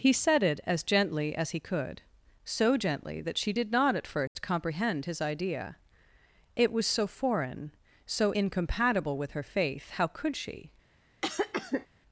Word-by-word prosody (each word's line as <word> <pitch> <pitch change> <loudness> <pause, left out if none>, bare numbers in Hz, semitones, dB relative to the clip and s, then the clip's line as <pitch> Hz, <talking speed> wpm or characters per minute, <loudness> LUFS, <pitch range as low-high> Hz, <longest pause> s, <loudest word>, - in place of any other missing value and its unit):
He 265 0 +8
said 310 +3 +5
it 150 -6 +3
as 175 -3 +1
gently 160 -6 +2
as 160 -3 -2
he 165 - -3
could; - - -4 0.4
so 230 +4 +3
gently 140 - -2
that - - -5
she 210 - +1
did 235 +1 -1
not 255 +3 +4
at - - -6
first 135 -3 -3
comprehend 170 -1 -1
his 165 -2 -4
idea. 155 +5 -3 0.8
It 235 -2 +5
was 225 -2 +1
so 215 -3 +3
foreign, 150 - -2 0.3
so 210 -3 +2
incompatible 195 - +1
with 145 0 -5
her 145 -2 -4
faith, 145 -8 -2
how 175 -3 +1
could 290 - -4
she? - - -8
185 Hz, 155 wpm, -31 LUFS, 150-225 Hz, 0.8 s, He